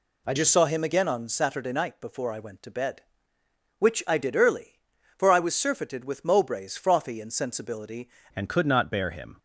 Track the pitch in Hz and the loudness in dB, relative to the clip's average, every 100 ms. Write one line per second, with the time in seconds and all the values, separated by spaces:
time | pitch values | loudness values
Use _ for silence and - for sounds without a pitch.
0 | _ _ - 139 156 185 156 160 160 175 | _ _ -4 0 4 4 4 2 0 0
1 | 185 123 117 - 143 135 127 131 170 - | 0 -2 -4 -2 -2 -2 -4 -4 -4 -8
2 | 117 - 120 110 107 98 - 123 131 - | -14 -6 -6 -6 -12 -16 -12 -6 -6 -6
3 | _ _ _ _ _ _ _ _ 220 226 | _ _ _ _ _ _ _ _ 2 2
4 | - 160 131 139 240 - - _ _ _ | -2 0 0 2 2 2 -12 _ _ _
5 | _ _ 190 180 170 - 277 269 147 131 | _ _ 4 4 4 -2 -2 -4 -6 -8
6 | 127 135 156 202 160 107 98 - 190 170 | -8 -6 2 4 4 -4 -8 -4 2 2
7 | 135 113 110 - 131 - 117 110 104 117 | 0 -10 -8 -4 -4 -6 -8 -10 -10 -12
8 | 120 _ _ - 101 170 151 131 78 104 | -14 _ _ -8 -2 0 4 2 2 -2
9 | 90 85 58 - | -2 -6 -16 -18